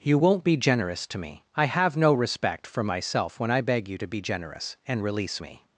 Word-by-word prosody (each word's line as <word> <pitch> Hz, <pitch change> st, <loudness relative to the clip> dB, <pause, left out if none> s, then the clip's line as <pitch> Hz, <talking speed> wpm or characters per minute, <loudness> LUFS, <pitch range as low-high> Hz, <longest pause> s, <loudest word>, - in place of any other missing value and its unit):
You 145 Hz, -1 st, +5 dB
won't 180 Hz, +4 st, +5 dB
be 165 Hz, -2 st, +4 dB
generous 115 Hz, -, +1 dB
to 105 Hz, -, -7 dB
me? 75 Hz, -4 st, -12 dB
I 150 Hz, -, +4 dB
have 175 Hz, +3 st, +2 dB
no 155 Hz, -1 st, +6 dB
respect 120 Hz, -5 st, 0 dB
for -, -, -4 dB
myself -, -, -2 dB
when 115 Hz, 0 st, -1 dB
I 130 Hz, +2 st, +3 dB
beg 120 Hz, -5 st, 0 dB
you 95 Hz, -1 st, -8 dB
to -, -, -6 dB
be 110 Hz, -, -6 dB
generous 90 Hz, -6 st, -6 dB
and 120 Hz, -5 st, -2 dB
release 105 Hz, -2 st, -3 dB
me." -, -, -16 dB
120 Hz, 230 wpm, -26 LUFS, 100-150 Hz, -, no